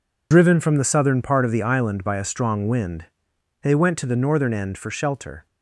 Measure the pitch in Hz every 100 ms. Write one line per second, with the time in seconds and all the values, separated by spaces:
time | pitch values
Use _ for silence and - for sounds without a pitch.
0 | _ _ _ 170 175 170 160 147 127 156
1 | 139 131 - 135 123 113 107 131 113 101
2 | 98 98 98 - 117 104 104 123 92 82
3 | - _ _ _ _ _ 143 147 180 170
4 | 131 123 135 151 131 107 98 95 113 -
5 | 147 139 76 73 _ _